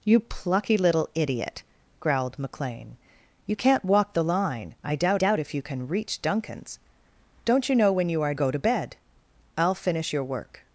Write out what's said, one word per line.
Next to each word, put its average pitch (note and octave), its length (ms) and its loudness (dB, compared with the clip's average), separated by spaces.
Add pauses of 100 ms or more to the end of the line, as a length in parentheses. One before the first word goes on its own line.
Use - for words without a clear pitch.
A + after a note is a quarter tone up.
"You A3 160 6
plucky F#3 580 0
little E3+ 360 4
idiot," C3+ 500 -2 (360)
growled C3 400 -2
McLean. A#2 580 -8 (480)
"You G#3 100 -2
can't C4 300 2
walk G3 280 2
the E3 100 0
line! D#3+ 600 -2
I D3+ 120 -2
doubt F3+ 260 0
doubt F#3+ 240 2
if D3 160 -6
you C#3 80 -4
can B2+ 240 -6
reach F#3+ 340 -4
Duncan's. - 580 -4 (680)
Don't C4 240 2
you C4+ 60 2
know G#3 180 4
when F3+ 160 0
you D#3+ 140 0
are D3 120 0
go C3+ 160 0
to C#3 80 -4
bed; F3+ 380 0 (600)
I'll F3 180 2
finish E3 380 -2
your C#3+ 120 -2
work." B2+ 380 -8 (120)